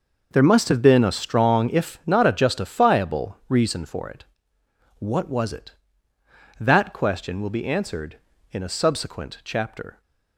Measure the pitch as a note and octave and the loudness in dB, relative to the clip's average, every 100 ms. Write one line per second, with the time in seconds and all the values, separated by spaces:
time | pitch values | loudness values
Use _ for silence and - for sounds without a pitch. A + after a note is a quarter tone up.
0 | _ _ _ C#3 C#3+ A3+ - C3 C3+ B2+ | _ _ _ 2 6 4 2 4 6 6
1 | G#2+ - - A#2+ A#2 A2+ A#2 E3 - - | 4 -2 -2 2 2 2 2 -2 -4 -10
2 | - G3+ G#3 F#2+ G#2 - F#2 - A#3+ C#3 | -2 2 2 2 0 0 -8 2 2 4
3 | F2+ D#2 C2 - _ B2+ A2+ F2+ D#2 - | 0 -6 -6 -12 _ 0 0 -4 -10 -10
4 | - - - _ _ _ _ _ _ _ | -12 -16 -20 _ _ _ _ _ _ _
5 | G#2 C3 F#3 B2 A2+ D2+ - _ _ _ | -6 -6 -4 -4 -4 -8 -18 _ _ _
6 | _ _ _ _ _ - A2 E3 G3+ - | _ _ _ _ _ -6 2 2 0 -4
7 | A2 F#2 - F2+ G#2 A#2 B2+ E3+ G3 D#2+ | -2 -2 -8 -6 -6 -6 -4 -4 -4 -10
8 | D#2 - _ _ _ G2+ F#2 - D#3+ C#3+ | -10 -16 _ _ _ -10 -10 -2 -2 -2
9 | - - C#2+ - - A#2+ A2 - - _ | -12 -12 -14 -14 -8 -8 -8 -10 -18 _
10 | _ _ _ | _ _ _